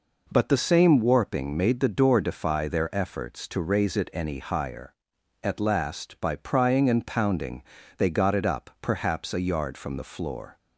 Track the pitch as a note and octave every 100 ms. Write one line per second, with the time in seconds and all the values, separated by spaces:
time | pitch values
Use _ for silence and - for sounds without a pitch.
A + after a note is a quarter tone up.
0 | _ _ _ B2 - C#3 - E3+ F3 C#3
1 | A2 B2+ G2+ D2+ C#2 D2+ G2 B2+ C3 G2
2 | C3+ A#2+ D#2+ - E2 D#2 D2+ E2 E2 G2+
3 | F#2 - A#1+ - - - E2 G2+ G#2 G#2
4 | F2 E2+ D#2 C#2 - F2 C2+ A#1 B1+ _
5 | _ _ _ _ G#2 F#2+ G#2+ G2 D2 -
6 | - - E2 D2 - C#3 B2+ C3 C3+ A#2
7 | - A#2+ G#2 F2 C2+ B1 _ - - _
8 | F#2+ D#2+ G2 G2+ F#2 C#2 - _ - G2+
9 | G2 E2 - F#2 F2+ E2 C#2+ - - C2+
10 | C2 - D#2+ A#1+ G#1 _ _